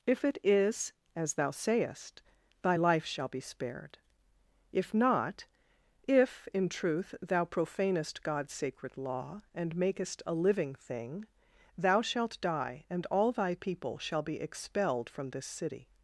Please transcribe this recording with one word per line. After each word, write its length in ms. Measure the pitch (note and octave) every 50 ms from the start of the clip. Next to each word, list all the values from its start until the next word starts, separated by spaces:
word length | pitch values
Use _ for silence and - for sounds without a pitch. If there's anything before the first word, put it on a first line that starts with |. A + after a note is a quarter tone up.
| _
If 180 | - B3+ - -
it 120 | C#4+ C#4 - -
is 500 | G3 G3+ G3+ G3 G#3 A#3+ - - - _ _ _ _ _
as 200 | E3 E3 D3 -
thou 160 | - D3 C#3
sayest, 680 | C#3 - - A3 A3+ A#3+ D#3 - C#3 - - - _ - _ _ _ _ _ _ _ _
thy 160 | - F#3 F3+
life 300 | E3 E3+ E3+ E3+ D#3+ -
shall 220 | - - - C3+
be 120 | C3 - C3
spared. 580 | - - - _ C3+ A#2+ B2 - - C#3+ - _ _ _ _ _ _ _ _ _ _ _ _ _ _ _
If 220 | - F#3 F3+ - -
not 520 | G#3+ A#3+ C4 A3+ C#3 A2 D3+ G3+ - - _ _ _ _ _ _ _ _ _ _ _ _
if, 400 | - C4+ C4 B3+ - - - - - -
in 160 | F#3+ F#3+ F3
truth, 440 | - - - F3 D3+ E3 - - - -
thou 240 | - - F#3 F3 F3
profanest 760 | - - F#3 E3 - - - G3 G3 F#3+ E3 D#3 - - - _
God's 280 | D#3+ D3+ D3 C#3 -
sacred 460 | - - D3+ C3+ - - - B2+ -
law 440 | C3+ C3 C3 B2+ B2+ C3+ C3+ E3+ G#3 - _ -
and 220 | F3 F3 E3 D#3+
makest 480 | F3 F3+ F#3+ F#3 - F#3 - - - -
a 80 | - E3+
living 400 | E3 E3+ G3 G#3 G3 D#3 C3+ C3+
thing, 520 | - - - B2+ A#2 A#2 A#2 D3 G3+ A3 _ _ _ _ _ _ _ - _ _
thou 240 | - E3+ F#3 F#3 A3
shalt 380 | A3+ - - A#3+ A#3 A3 - -
die 440 | - F3 D#3+ D3 B2+ B2 B2+ D3 - _
and 160 | F3 F3+ E3 -
all 200 | - G3 G#3+ A#3+
thy 220 | A#3+ - G3 F3+ F3
people 440 | F3+ - G3 F3 - - B2+ A#2
shall 260 | - - - E3 D#3 D3+
be 160 | D#3+ D#3 -
expelled 680 | - D3+ - - - - _ G3+ G3+ E3+ B2+ A#2+ A#2
from 220 | - - - C#3 C3
this 160 | - C3+ -
city." 440 | - - - F3 D3+ C#3 - C3 _ _ _